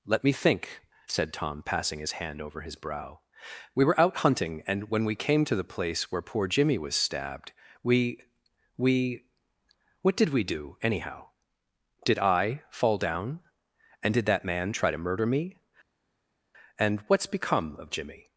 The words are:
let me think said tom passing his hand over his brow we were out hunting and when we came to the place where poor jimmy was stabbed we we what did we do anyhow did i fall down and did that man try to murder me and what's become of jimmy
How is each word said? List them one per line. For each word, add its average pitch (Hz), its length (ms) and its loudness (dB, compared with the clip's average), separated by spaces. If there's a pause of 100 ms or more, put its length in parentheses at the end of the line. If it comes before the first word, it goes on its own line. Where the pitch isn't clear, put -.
let 107 180 2
me 139 80 6
think - 500 0 (240)
said 78 260 -2
tom 76 300 -6
passing 82 380 -4
his 76 140 -6
hand 76 280 -8
over 76 200 -8
his 78 140 -10
brow 73 440 -10 (560)
we 135 100 6
were 160 140 4
out 180 180 4
hunting 82 480 0
and 101 240 -2
when 110 160 2
we 107 100 0
came 151 300 2
to 131 100 0
the 92 80 0
place - 480 -4
where 87 120 -2
poor 101 240 -2
jimmy 139 300 2
was 73 180 -6
stabbed 69 560 -4 (320)
we 123 400 2 (540)
we 127 480 0 (760)
what 185 160 2
did 208 120 4
we 135 140 2
do 78 380 -4
anyhow 98 480 -2 (760)
did 110 140 4
i 98 540 2
fall 110 260 2
down 95 440 -2 (600)
and 110 140 0
did 113 100 4
that 101 220 2
man 90 260 -2
try 92 180 2
to 76 80 -4
murder 92 280 -2
me 151 320 -2 (1200)
and 104 280 0
what's 196 200 2
become 85 500 -2
of 78 140 -14
jimmy - 460 -10